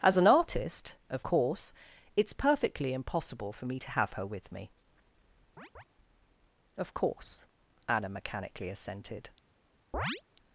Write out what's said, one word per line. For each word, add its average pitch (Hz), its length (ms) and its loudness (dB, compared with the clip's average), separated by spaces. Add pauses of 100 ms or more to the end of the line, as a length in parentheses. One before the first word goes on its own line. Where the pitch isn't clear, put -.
As 185 140 8
an 180 80 6
artist, - 680 4 (160)
of - 160 -6
course, 147 500 0 (440)
it's 208 180 2
perfectly 262 580 0
impossible 131 580 -4
for - 140 -12
me 127 140 -4
to 123 140 -6
have 110 220 0
her 98 120 -4
with 101 240 -10
me..." 95 220 -12 (2000)
"Of 185 160 -6
course," - 520 -4 (440)
Anna 110 180 0
mechanically 98 600 -8
assented. 101 600 -8 (1200)